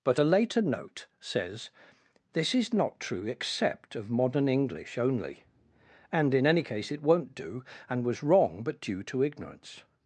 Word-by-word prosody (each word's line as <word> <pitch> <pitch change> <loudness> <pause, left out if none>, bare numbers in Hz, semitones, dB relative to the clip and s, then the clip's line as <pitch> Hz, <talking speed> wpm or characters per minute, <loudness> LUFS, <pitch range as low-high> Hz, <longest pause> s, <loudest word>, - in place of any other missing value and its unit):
But 130 +1 +3
a 150 - +6
later 205 +9 +4
note - - -4
says: - - -5 0.6
"This 160 +7 +1
is 240 -2 +1
not 195 -5 +1
true - - -5
except - - -2
of 110 -2 -8
Modern 130 +4 +2
English 135 -1 -1
only. 125 +1 -2 0.7
And, 150 -5 +2
in 135 +1 +5
any 165 +1 +5
case, 105 -4 -5
it 145 0 -7
won't 165 -2 +3
do, 125 -1 -10 0.2
and 125 -1 -2
was 120 +2 -2
wrong 180 +6 +4
but 155 - -5
due 95 -3 -5
to 130 - -2
ignorance. 145 +1 -6
140 Hz, 165 wpm, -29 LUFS, 125-160 Hz, 0.7 s, a